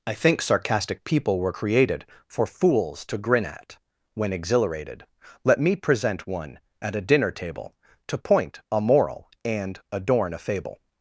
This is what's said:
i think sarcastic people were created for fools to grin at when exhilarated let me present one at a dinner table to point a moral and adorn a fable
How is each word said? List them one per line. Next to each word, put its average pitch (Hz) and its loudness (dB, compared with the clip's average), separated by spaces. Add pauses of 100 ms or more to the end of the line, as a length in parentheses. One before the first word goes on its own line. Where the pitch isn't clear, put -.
i 110 -4
think 165 2
sarcastic 104 0
people 104 0
were 92 -2
created 107 0 (220)
for - 0
fools 101 0
to 113 -6
grin 110 0
at - -14 (360)
when 107 -2
exhilarated 85 -2 (380)
let 127 6
me 170 2
present 113 0
one 80 -8 (220)
at 104 -6
a 107 -2
dinner 104 2
table 80 -10 (360)
to - -4
point 123 0 (100)
a 110 2
moral 107 2 (140)
and 101 -6 (120)
adorn 101 0
a 82 -10
fable 92 -6 (220)